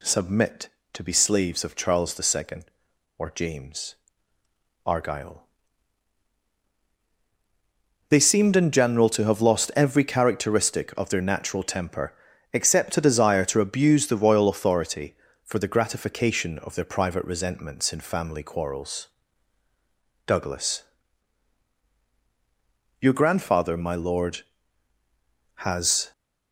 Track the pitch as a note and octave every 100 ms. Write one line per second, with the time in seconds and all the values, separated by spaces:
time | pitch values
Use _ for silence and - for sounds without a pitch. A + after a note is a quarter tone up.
0 | - - F2+ G#2 - - - _ _ -
1 | E2 F2 - G2+ F2+ E2 F2+ - - F2
2 | F2 - - - - D#2+ - _ _ _
3 | _ _ D#2+ - E2+ D2+ C2+ D#2 - -
4 | _ _ _ _ _ _ _ _ - E2
5 | D#2+ D2 D2+ E2 _ _ _ _ _ _
6 | _ _ _ _ _ _ _ _ _ _
7 | _ _ _ _ _ _ _ _ _ _
8 | _ D3 - G3+ G#3 F#3+ E3+ C3+ A#2+ A#2
9 | A2+ - G#2+ G2+ A2+ A2 - - C#3+ C#3+
10 | C#3 C3 B2 F#2+ - G#2+ - E2+ D2 -
11 | F#2 F#2+ F#2 G2 - G2 F2+ F#2+ E2+ -
12 | C#2+ _ _ _ _ B2+ - F#3 - -
13 | D3 A#2 G#2+ G2 F#2 A2+ G2+ B2+ D3 D3
14 | - A2 G#2+ G#2+ G2+ - G2+ F2+ D#2+ -
15 | C#2+ _ _ _ - G#2+ F#2+ A#2 A2 -
16 | G#2+ - A#2 - E2+ D#2+ - - E2+ -
17 | F#2 F2 - F2 F2+ F2+ D2+ C#2 - D#2+
18 | - F2 E2 D2+ D2 - D2 C#2 C#2 -
19 | - _ _ _ _ _ _ _ _ _
20 | _ _ - F#2+ C#2+ C2+ - - _ _
21 | _ _ _ _ _ _ _ _ _ _
22 | _ _ _ _ _ _ _ _ _ _
23 | C3 C3 D3+ F#3 - F2+ F2 E2+ E2+ F2
24 | F2 F2+ F2 - _ _ _ _ _ _
25 | _ _ _ _ _ - G2 F2+ F2 -
26 | - _ _ _ _